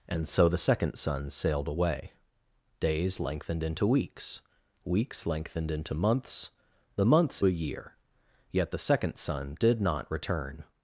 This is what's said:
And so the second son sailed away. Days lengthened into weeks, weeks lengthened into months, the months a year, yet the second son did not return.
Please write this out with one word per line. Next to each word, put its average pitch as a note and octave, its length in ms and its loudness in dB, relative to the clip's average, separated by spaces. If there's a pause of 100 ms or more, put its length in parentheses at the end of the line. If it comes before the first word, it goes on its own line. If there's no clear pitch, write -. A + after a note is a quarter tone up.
And E2 200 -2
so E2+ 220 6
the E2+ 80 0
second - 380 2
son C#2+ 340 -2
sailed D2 380 0
away. D#2+ 440 -2 (680)
Days E2 400 0
lengthened D#2 440 -4
into D#2+ 220 0
weeks, - 560 -2 (420)
weeks F#2+ 420 0
lengthened D#2+ 440 -2
into D#2 240 -2
months, G#2 560 0 (460)
the G2 100 4
months D3+ 400 4
a F#2+ 60 6
year, D#2+ 440 -6 (560)
yet F2+ 200 0
the - 80 -4
second A2+ 380 0
son C#2+ 420 -4
did A2+ 220 2
not E2 300 -2
return. D2+ 540 -4 (200)